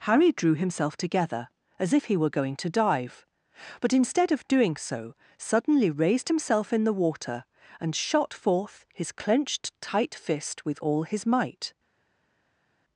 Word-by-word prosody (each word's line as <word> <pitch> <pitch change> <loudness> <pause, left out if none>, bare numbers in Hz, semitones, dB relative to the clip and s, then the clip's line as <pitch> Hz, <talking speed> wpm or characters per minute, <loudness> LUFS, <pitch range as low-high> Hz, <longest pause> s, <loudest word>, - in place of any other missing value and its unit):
Harry 295 +11 +7
drew 165 - +2
himself 170 -4 -2
together 165 -10 -2 0.3
as 185 +7 -1
if 290 0 +4
he 205 -4 +1
were 155 -2 +2
going 135 -1 -2
to 175 +4 -5
dive, 180 - 0 0.6
but 245 +1 +1
instead 325 +8 +3
of 290 -5 0
doing 240 - +4
so 115 -5 -8 0.2
suddenly 230 - +3
raised 170 - +1
himself 265 -10 +1
in 225 -1 +2
the 220 -1 +2
water 145 -9 -2 0.4
and 165 -2 -3
shot 300 - +1
forth 190 0 -2
his 170 -3 -5
clenched 255 +7 -1
tight - - -1
fist 155 -3 -5
with 150 -2 -4
all 150 0 0
his 200 +6 -5
might. 250 +2 0
190 Hz, 155 wpm, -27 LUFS, 155-240 Hz, 0.6 s, Harry